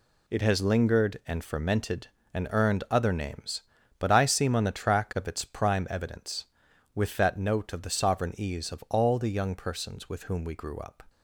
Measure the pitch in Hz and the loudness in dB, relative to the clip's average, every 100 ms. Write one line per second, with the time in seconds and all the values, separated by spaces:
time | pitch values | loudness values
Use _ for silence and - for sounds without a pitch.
0 | _ _ _ 113 107 95 98 113 117 113 | _ _ _ 0 2 2 4 4 6 4
1 | 107 - - 85 - 76 82 107 - 87 | 2 -2 -6 -6 -4 -4 0 0 0 -6
2 | - _ _ 92 90 107 107 98 - 120 | -6 _ _ -6 -2 2 2 2 0 0
3 | 113 87 71 65 - - _ _ _ _ | 2 0 -4 -8 -10 -10 _ _ _ _
4 | 95 107 135 - 139 120 101 - - 104 | 4 6 6 2 2 2 2 0 2 2
5 | 107 117 95 - - - 104 98 85 90 | 2 -6 -6 -8 -12 -2 0 2 -2 -6
6 | 85 - - - - _ _ _ _ - | -6 -10 -10 -10 -12 _ _ _ _ -2
7 | 101 - 95 101 98 110 101 87 90 - | -2 2 2 2 0 0 -2 -10 -6 0
8 | 101 95 87 - 101 87 - 80 - 110 | 2 2 -2 -4 -4 -4 -6 -12 -2 2
9 | 117 123 117 101 95 90 - 87 - 95 | 2 2 0 0 -2 -2 -6 -6 -10 -12
10 | - 92 - 90 82 80 76 73 - _ | -10 -10 -4 -4 -4 -8 -8 -10 -12 _
11 | - _ | -20 _